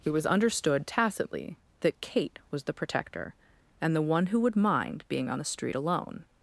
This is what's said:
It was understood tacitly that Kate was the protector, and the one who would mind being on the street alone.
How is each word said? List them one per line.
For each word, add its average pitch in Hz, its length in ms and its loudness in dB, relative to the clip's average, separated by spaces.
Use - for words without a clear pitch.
It - 60 0
was 156 160 0
understood 170 600 4
tacitly - 680 -2
that - 200 2
Kate - 380 -4
was 143 140 -6
the 135 100 -4
protector, - 640 -6
and 160 160 2
the 156 60 4
one 160 260 2
who 214 120 0
would 233 160 2
mind 202 520 2
being 131 220 -2
on 131 100 -4
the 143 80 -6
street - 300 -4
alone. 156 500 -4